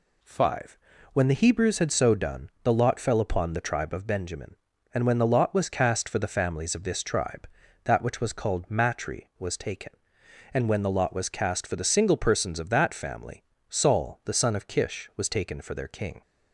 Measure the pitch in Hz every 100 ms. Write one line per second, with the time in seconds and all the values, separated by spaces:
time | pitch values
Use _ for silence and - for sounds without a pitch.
0 | _ _ _ - 76 - - _ _ -
1 | - 139 135 135 233 233 226 - 160 -
2 | 123 104 80 65 - _ 123 117 120 -
3 | - 110 107 98 85 82 - 76 78 87
4 | 107 101 87 78 60 - _ _ _ 123
5 | 120 120 117 120 170 190 170 - 127 113
6 | - 107 101 - 87 80 80 85 92 87
7 | - 101 - - - _ _ _ - 113
8 | 120 - 113 - 113 90 90 107 120 -
9 | - 62 _ _ 90 - - 95 - _
10 | _ _ _ - - 131 117 104 98 95
11 | 90 92 92 - 98 90 - 95 90 -
12 | 214 160 - 104 95 82 85 120 170 -
13 | 71 57 57 - _ _ _ - 151 104
14 | 65 - - - 123 104 - - - -
15 | - - 101 107 87 73 - 71 67 -
16 | 95 - _ _ _